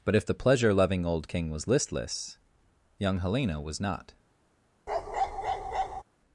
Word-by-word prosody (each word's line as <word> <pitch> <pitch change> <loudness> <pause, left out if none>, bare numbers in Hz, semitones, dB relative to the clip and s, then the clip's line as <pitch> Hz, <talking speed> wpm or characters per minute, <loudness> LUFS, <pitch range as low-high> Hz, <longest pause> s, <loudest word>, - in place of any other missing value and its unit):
But 100 - +3
if 105 - +5
the - - +1
pleasure 125 -4 +5
loving 95 -2 +4
old 85 -3 -1
king 85 -2 -3
was 75 0 -6
listless, - - 0 0.6
young 95 -2 0
Helena 95 - 0
was 75 +4 -7
not. 100 0 -4
95 Hz, 125 wpm, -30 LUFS, 85-105 Hz, 0.6 s, if